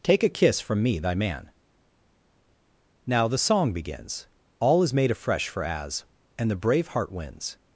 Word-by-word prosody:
Take - - +5
a - - +6
kiss - - +4
from 105 -1 -1
me 120 0 +2
thy 90 +3 -2
man; 95 -2 -3 1.5
now 120 -2 +3
the 130 +3 -1
song 190 - +4
begins: 85 -3 -8 0.3
"All 160 +5 +5
is 160 -7 +1
made 135 -2 +4
afresh 110 - -1
for - - -5
as, 75 -4 -5 0.3
and 115 -1 0
the 105 - 0
brave 115 - +1
heart - - -3
wins." 80 -8 -9
110 Hz, 170 wpm, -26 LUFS, 90-130 Hz, 1.5 s, a